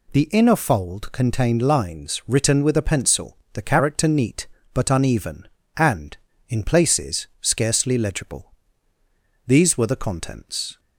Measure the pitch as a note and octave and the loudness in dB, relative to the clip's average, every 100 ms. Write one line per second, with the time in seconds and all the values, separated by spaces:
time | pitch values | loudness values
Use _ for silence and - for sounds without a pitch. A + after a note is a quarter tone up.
0 | - C3+ D3+ G#3+ A#3 G#3+ - A2+ F2+ F#2+ | 0 0 2 4 4 4 2 0 -2 -10
1 | - - B2 - A#2+ A#2 C3 D3 F2+ D#2+ | -10 -2 0 2 0 2 2 0 -2 -10
2 | C#2+ - - C3+ - C#3+ D3 D#3 - D3+ | -10 -10 -2 2 4 4 2 0 0 0
3 | - - F2 _ _ - - - C#3+ - | 2 0 -2 _ _ -12 0 0 2 0
4 | D#3+ D3+ A2+ - - - _ - - C3+ | 0 2 -2 -6 -16 -20 _ -4 0 2
5 | C3+ A#2 E2+ C#2+ - _ _ - D#3 F#2 | 2 0 -2 -14 -20 _ _ 0 0 0
6 | D2 - _ _ _ A2 - E3+ E3+ - | -10 -20 _ _ _ -4 2 2 2 0
7 | C#2 - - _ - - A2+ A#2 C3 B2+ | -2 -10 -10 _ -6 -2 0 0 0 -2
8 | G#2+ - - C#2+ - _ _ _ _ _ | -2 -6 -12 -16 -16 _ _ _ _ _
9 | _ _ _ _ - C3+ F3 - A2+ B2+ | _ _ _ _ 2 4 4 2 -2 -2
10 | - E2+ - G#1+ _ - - - _ | -4 -6 -10 -14 _ -10 -10 -14 _